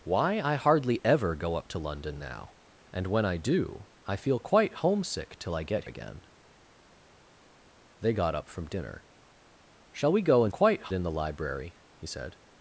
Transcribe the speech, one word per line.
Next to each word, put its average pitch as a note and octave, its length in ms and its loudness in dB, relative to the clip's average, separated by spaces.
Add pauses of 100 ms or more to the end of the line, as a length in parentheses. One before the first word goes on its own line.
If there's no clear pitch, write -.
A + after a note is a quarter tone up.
Why, C#3+ 360 2
I D3 160 0
hardly C3+ 500 4
ever A2+ 300 4
go E2 200 -2
up D#2+ 140 -4
to F#2 100 -6
London D2 380 -6
now, C2 380 -12 (360)
and F#2+ 140 -4
when G#2 180 2
I F#2 140 0
do, A2+ 500 -2 (200)
I G2 80 -2
feel C3 240 0
quite - 420 2
homesick F#3 560 -2
till - 160 -6
I D#2+ 80 -2
get G2 240 -2
again." A1 400 -14 (1800)
They A2+ 140 2
got E2+ 200 2
up D2 140 -6
from E2 180 -8
dinner. D2 400 -8 (840)
"Shall D3 200 2
we G#3 100 4
go B2+ 240 6
and G2+ 100 2
quite G3+ 440 2
in F#2 120 0
the D#2+ 140 -2
library?" D2+ 580 -4 (220)
he - 100 -12
said. - 280 -10 (240)